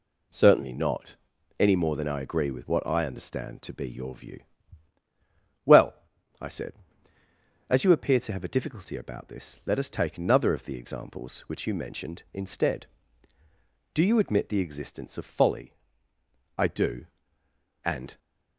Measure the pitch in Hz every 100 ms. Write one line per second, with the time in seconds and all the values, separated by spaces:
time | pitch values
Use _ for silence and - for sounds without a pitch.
0 | _ _ _ - 104 95 67 64 76 60
1 | - - _ _ _ _ 101 92 82 73
2 | 76 73 65 82 71 64 65 82 - 80
3 | 76 60 - 69 57 57 - - 67 60
4 | 65 60 58 50 _ _ _ - _ _
5 | _ _ _ _ _ _ - 147 71 -
6 | _ _ _ _ 71 - - - - _
7 | _ _ _ _ _ _ _ 135 196 160
8 | - 127 - 95 87 131 139 104 - 65
9 | - 58 - 55 - - - 107 139 -
10 | 80 - 90 131 117 76 69 65 60 62
11 | 53 - 64 - - 80 - 95 62 -
12 | 73 85 - 98 95 - 147 65 - _
13 | _ _ _ _ _ _ _ _ _ -
14 | 185 233 - 104 - 101 85 71 71 -
15 | 65 - - - 120 57 - _ _ _
16 | _ _ _ _ _ - 90 - 82 60
17 | 71 _ _ _ _ _ _ _ 87 71
18 | 65 - _ _ _